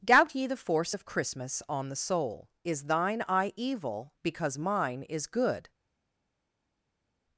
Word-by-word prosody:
Doubt 295 +9 +10
ye 265 -1 -1
the 265 0 -2
force 170 -2 +1
of 205 - -6
Christmas 135 -5 -2
on 135 0 -3
the 135 - -7
soul? 175 +3 -1
'Is 160 -5 -2
thine 180 +9 +2
eye 190 +2 +3
evil 215 - -4
because 155 -4 -1
mine 155 -7 0
is 155 -2 -4
good? 250 +2 0
170 Hz, 140 wpm, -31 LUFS, 145-215 Hz, -, Doubt